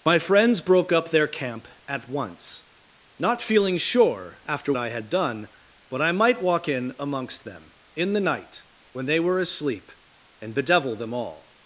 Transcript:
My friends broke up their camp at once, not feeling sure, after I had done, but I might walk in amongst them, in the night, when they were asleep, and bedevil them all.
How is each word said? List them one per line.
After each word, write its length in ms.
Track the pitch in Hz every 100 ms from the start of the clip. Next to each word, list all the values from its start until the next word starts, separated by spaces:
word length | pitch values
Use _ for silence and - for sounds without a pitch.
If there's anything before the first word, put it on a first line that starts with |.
My 140 | 160 170
friends 440 | - 196 233 208
broke 300 | - 185 180
up 180 | 170 -
their 180 | 156 147
camp 400 | - 131 113 - - -
at 220 | 139 117
once, 540 | 139 110 87 - - - _ _ _ _ -
not 200 | 175 233
feeling 380 | - 220 196 175
sure, 600 | - 247 208 104 90 - -
after 260 | 151 -
I 140 | 127 120
had 200 | 117 107
done, 380 | 185 156 110 107 - - _ _
but 120 | 131
I 100 | 160
might 320 | 180 233 247
walk 240 | 180 170 160
in 260 | 131 127 -
amongst 460 | 143 139 123 -
them, 260 | 110 87 80 _ _
in 180 | 151 185
the 60 | 208
night, 460 | 180 120 - - - _ _
when 140 | 127
they 160 | 131 160
were 180 | 175 185
asleep, 540 | 175 - 147 104 - - _ _ _ _
and 120 | 110
bedevil 440 | 113 135 175 135 107
them 160 | 113
all. 420 | 123 104 78 - _